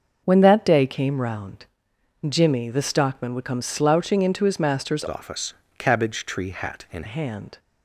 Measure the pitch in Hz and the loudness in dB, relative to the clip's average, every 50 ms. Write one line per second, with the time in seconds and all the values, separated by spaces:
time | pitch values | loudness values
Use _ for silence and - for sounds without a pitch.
0 | _ _ _ _ _ - 185 190 190 196 202 220 - 190 165 143 135 131 - - | _ _ _ _ _ 4 6 8 8 8 8 6 6 4 4 4 4 2 -2 -4
1 | 135 135 143 135 123 117 113 107 101 95 - - - _ _ _ _ _ _ _ | -2 -2 -2 -2 -4 -4 -6 -8 -10 -12 -14 -18 -20 _ _ _ _ _ _ _
2 | _ _ _ _ - 151 127 160 170 160 135 120 117 117 113 139 139 - - 165 | _ _ _ _ -6 -4 2 2 4 4 2 0 -4 -4 -4 -4 -4 0 0 0
3 | 143 135 - _ - 120 123 127 127 - 127 123 120 - - - 151 147 156 170 | 0 0 -2 _ -8 -6 -6 -6 -6 -6 -6 -6 -6 -6 -2 0 2 4 4 2
4 | 170 - 214 196 190 185 185 - 208 196 190 - 160 147 139 135 - - 156 151 | 2 0 0 2 2 0 0 2 0 0 0 0 -2 -2 -2 -2 -2 -4 -4 -4
5 | - - 76 - - - - - - - - _ _ _ _ _ - 135 120 110 | -4 -8 -8 -10 -10 -12 -10 -10 -10 -10 -12 _ _ _ _ _ 0 2 2 2
6 | 113 110 110 - - - - - 90 95 92 - - - - - - _ - 85 | 0 -4 -4 -8 -10 -8 -6 -6 -6 -6 -8 -8 -10 -10 -10 -12 -18 _ -12 -12
7 | 78 107 107 156 156 127 107 101 104 - - _ _ _ _ _ | -12 -8 -8 -6 -6 -6 -6 -8 -12 -14 -18 _ _ _ _ _